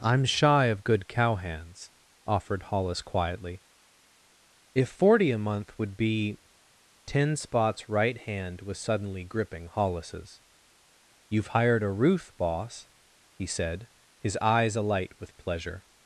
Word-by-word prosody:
"I'm 125 +4 +4
shy 145 +1 +6
of 110 -4 0
good 110 -5 +2
cowhands," 90 -8 -2 0.3
offered 95 -3 -2
Hollis 95 -3 -2
quietly. 90 0 -4 1.1
"If 130 -1 +2
forty 195 -1 +6
a 120 - +1
month 105 0 -5
would 105 -3 -5
be" 110 -1 -1 0.7
Ten 145 +2 +1
Spot's 110 -6 0
right 110 +3 +2
hand 95 -6 -8
was 100 0 -8
suddenly 100 -4 -3
gripping 90 -3 -6
Hollis's. 90 -3 -4 0.9
"You've 105 0 -2
hired 115 -1 +4
a 100 - 0
ruth, 150 - +2
boss!" 90 +7 -4 0.4
he 95 - -8
said, 85 +5 -4 0.3
his - - -3
eyes 110 0 +4
alight 105 -4 -2
with - - -16
pleasure. 90 +1 -7
105 Hz, 125 wpm, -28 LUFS, 95-115 Hz, 1.1 s, shy